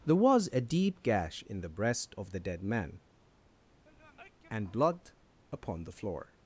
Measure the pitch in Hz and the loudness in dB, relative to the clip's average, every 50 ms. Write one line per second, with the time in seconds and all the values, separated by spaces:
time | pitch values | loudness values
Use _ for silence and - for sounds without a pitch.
0 | - 147 160 185 226 262 269 240 190 156 - 127 120 117 156 175 190 196 185 - | 4 4 6 6 8 8 8 6 4 4 0 0 0 2 2 2 2 2 0 0
1 | - 127 110 98 85 78 - - - - 101 95 87 85 80 90 104 120 120 - | 0 2 2 2 0 -2 -8 -12 -10 -8 -8 -6 -6 -6 -4 -2 0 0 0 0
2 | - - - - 101 92 101 92 87 95 87 85 95 101 117 113 92 73 - - | -4 -8 -8 -12 -10 -8 -8 -6 -6 -6 -6 -4 -4 -2 -2 -2 -2 -4 -10 -16
3 | _ _ _ _ _ _ _ _ _ _ _ _ _ _ _ _ _ 302 - - | _ _ _ _ _ _ _ _ _ _ _ _ _ _ _ _ _ -20 -20 -20
4 | - 311 _ - - - _ _ - - 113 110 104 90 95 113 143 170 175 180 | -20 -20 _ -20 -20 -20 _ _ -14 -10 -8 -8 -8 -6 0 2 2 2 2 -2
5 | _ - _ _ _ _ _ _ _ _ - - - - 92 85 82 80 - - | _ -20 _ _ _ _ _ _ _ _ -14 -10 -8 -8 -8 -8 -8 -12 -12 -8
6 | - 101 85 69 - - _ _ _ | -8 -6 -6 -8 -10 -14 _ _ _